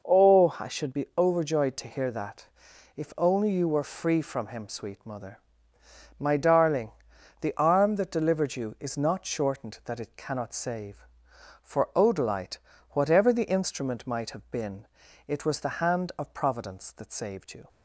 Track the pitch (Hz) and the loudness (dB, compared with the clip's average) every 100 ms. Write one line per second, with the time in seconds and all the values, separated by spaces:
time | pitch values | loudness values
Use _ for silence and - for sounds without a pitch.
0 | - 185 196 190 170 - - - 143 143 | 4 6 8 8 6 2 -10 -6 -4 -4
1 | 123 - 180 175 147 156 139 131 120 - | -4 0 2 2 0 0 0 -2 -10 -6
2 | 131 110 101 - - _ - - _ - | -4 -4 -10 -12 -20 _ -20 -20 _ -12
3 | 151 - 175 196 208 185 170 151 143 - | -12 0 2 2 0 0 2 0 -2 -4
4 | 165 165 147 131 110 120 101 - 104 98 | 0 0 0 -6 -6 -10 -10 -10 -10 -12
5 | 113 104 95 107 _ _ _ _ - - | -14 -14 -14 -18 _ _ _ _ -20 -20
6 | - - 143 147 165 165 160 139 110 - | -20 -6 0 2 6 6 6 2 -6 -16
7 | _ - - _ 156 - 156 185 202 202 | _ -20 -20 _ -6 0 2 4 4 0
8 | 185 165 156 156 143 - 110 - 135 - | -2 0 2 2 0 -2 -8 -8 -8 -2
9 | 147 185 - - 139 135 113 - - 120 | -2 -2 -6 -2 -2 -2 -12 -14 -10 -8
10 | 110 - - 127 113 - - 113 101 - | -10 -14 -8 -6 -6 -8 -8 -8 -10 -16
11 | - _ _ - - - _ 143 - - | -20 _ _ -20 -20 -20 _ -2 0 4
12 | 214 175 117 98 92 - _ - _ 143 | 4 4 0 -2 -6 -14 _ -20 _ -2
13 | 143 170 226 240 - 190 185 - 139 117 | 4 6 6 2 0 -2 -2 -6 -6 -6
14 | - 117 110 110 - 123 107 98 - _ | -4 -6 -6 -12 -8 -6 -6 -10 -16 _
15 | - - - 143 156 147 - - 170 180 | -20 -20 -8 -4 -2 -2 -6 -2 0 0
16 | 180 - 147 - 143 120 104 92 - - | -4 -8 -12 -2 -2 -2 -8 -12 -18 -16
17 | 107 - 107 95 - - - _ | -14 -10 -8 -10 -14 -20 -20 _